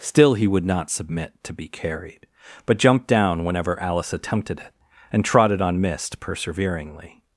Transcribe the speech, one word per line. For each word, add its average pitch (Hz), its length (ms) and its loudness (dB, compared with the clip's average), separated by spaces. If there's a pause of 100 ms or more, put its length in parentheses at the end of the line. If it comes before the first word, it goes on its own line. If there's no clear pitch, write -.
Still 147 300 6
he 104 140 2
would 95 180 2
not 90 260 -2
submit 80 440 -8 (100)
to - 100 -12
be 80 160 -12
carried, - 600 -12 (400)
but 113 100 2
jumped 127 300 4
down 95 360 2
whenever 87 360 -2
Alice 87 340 -2
attempted 104 460 -6
it, - 120 -20 (400)
and 107 140 0
trotted 107 340 4
on 90 220 0
mist 90 380 -4
perseveringly. 85 1040 -8 (120)